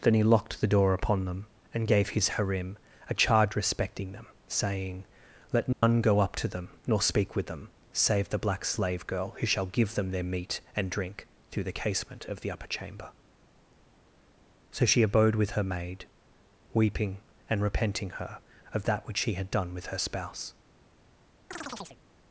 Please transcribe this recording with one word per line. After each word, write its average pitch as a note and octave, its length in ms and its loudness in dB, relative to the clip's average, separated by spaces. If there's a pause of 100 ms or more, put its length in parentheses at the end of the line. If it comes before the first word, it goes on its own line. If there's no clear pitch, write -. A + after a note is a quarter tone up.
Then A2+ 120 4
he A2 100 4
locked A2 380 4
the A2 60 2
door G2 260 4
upon F#2+ 320 0
them F#2 220 -6 (260)
and A2+ 140 -2
gave G#2 220 4
his - 200 0
Harim F#2+ 480 -2 (320)
a - 40 -2
charge G#2+ 420 4
respecting G2 580 -2
them, G#2 140 -14 (200)
saying, F#2+ 580 -4 (460)
"Let A#2 180 2
none A#2 320 4
go G#2+ 180 4
up G2 180 2
to - 100 -2
them F2+ 400 -8
nor G#2+ 140 4
speak - 340 0
with G2 140 -2
them, E2 260 -10 (180)
save - 380 2
the G#2 100 -2
black G2+ 260 -2
slave F2+ 420 -2
girl F#2 320 -4
who A2 80 0
shall G2 200 0
give G#2 280 0
them F#2+ 160 0
their F#2 120 -2
meat F2+ 380 -4 (160)
and F#2+ 140 -2
drink F#2+ 360 -6 (240)
through F#2+ 140 -2
the F#2 80 -4
casement - 540 -6
of G2+ 140 -8
the G2 100 -4
upper - 160 -10
chamber." F#2+ 440 -10 (1600)
So - 140 0
she A2+ 180 4
abode A2 320 6
with G#2+ 160 2
her G2+ 140 0
maid, F#2 400 -6 (680)
weeping G#2 500 0 (260)
and G#2 120 0
repenting G2+ 500 0
her - 300 -10 (320)
of G#2 120 -2
that G#2+ 220 0
which A2 100 -8
she - 160 -2
had F#2+ 180 -4
done F2+ 240 -2
with F2+ 120 -8
her F#2+ 120 -6
spouse. - 560 -6 (1800)